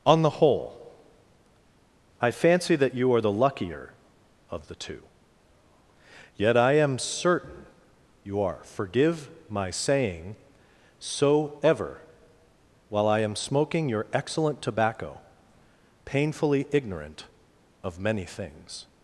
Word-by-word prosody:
On 155 +2 +7
the 155 - +5
whole, - - +1 1.3
I - - +2
fancy 175 0 +4
that 135 -4 +1
you 125 0 +2
are 115 - +4
the 110 -2 +1
luckier 105 - -2 0.6
of - - -11
the - - -15
two. - - -12 1.3
Yet 115 +4 +2
I 120 +3 +6
am 145 -3 +3
certain. 150 +6 -1 0.6
You 100 0 -4
are 95 -4 -3
forgive 145 - -1 0.2
my 100 -3 -5
saying 105 - -1 0.6
so 145 +1 +1
ever 155 +1 +1 0.9
while 105 0 +1
I 105 0 +3
am 105 -1 -2
smoking 145 +7 -1
your 110 -1 -3
excellent 150 -1 -2
tobacco 110 0 -2 0.9
painfully 145 0 0
ignorant 90 - -4 0.6
of 90 -2 -9
many 105 -1 -2
things." - - -13
130 Hz, 115 wpm, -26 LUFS, 105-150 Hz, 1.3 s, On